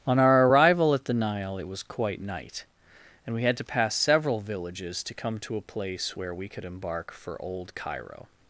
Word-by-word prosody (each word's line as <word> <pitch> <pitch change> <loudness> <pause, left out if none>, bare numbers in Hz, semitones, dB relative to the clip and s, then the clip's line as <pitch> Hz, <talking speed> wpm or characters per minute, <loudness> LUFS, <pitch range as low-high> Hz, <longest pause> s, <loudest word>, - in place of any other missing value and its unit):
On 125 0 +3
our 130 -1 +8
arrival 155 +3 +7
at 135 0 -3
the 120 - -1
Nile 100 -4 -3
it - - -8
was 95 +1 -8
quite 105 -6 -4
night, 95 -3 -9 0.6
and 115 - -5
we 115 - -3
had 120 0 +3
to - - -7
pass 110 -3 0
several 150 -7 +3
villages 90 -3 -7
to - - -8
come 110 -2 -6
to 110 - -6
a - - -4
place 95 -2 -6
where 90 -1 -7
we 95 +3 -9
could - - -11
embark 85 -2 -8
for - - -12
old 90 0 -9
Cairo. - - -10
105 Hz, 205 wpm, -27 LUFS, 95-125 Hz, 0.6 s, our